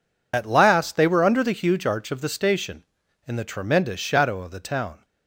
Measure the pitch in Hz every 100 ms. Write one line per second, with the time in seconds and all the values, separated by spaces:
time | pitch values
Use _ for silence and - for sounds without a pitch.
0 | _ _ _ 123 117 127 208 175 - -
1 | 160 175 180 240 240 190 175 185 131 107
2 | - 135 151 - 196 190 - 76 _ _
3 | _ _ - 117 107 - 98 165 147 90
4 | - 143 135 98 90 90 - 139 101 78
5 | _ _